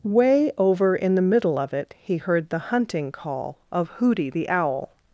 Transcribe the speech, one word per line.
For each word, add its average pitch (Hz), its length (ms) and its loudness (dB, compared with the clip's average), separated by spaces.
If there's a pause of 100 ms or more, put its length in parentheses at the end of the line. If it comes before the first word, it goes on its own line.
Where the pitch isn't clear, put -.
Way 254 540 4
over 190 380 4
in 185 180 0
the 185 80 2
middle 185 380 2
of 139 160 -4
it - 260 -6
he 180 160 -4
heard 165 320 -2
the 165 80 -4
hunting 165 540 -4
call - 480 -8 (120)
of 170 180 -2 (100)
Hooty 208 320 0
the 160 180 -4
Owl. 151 460 -2 (200)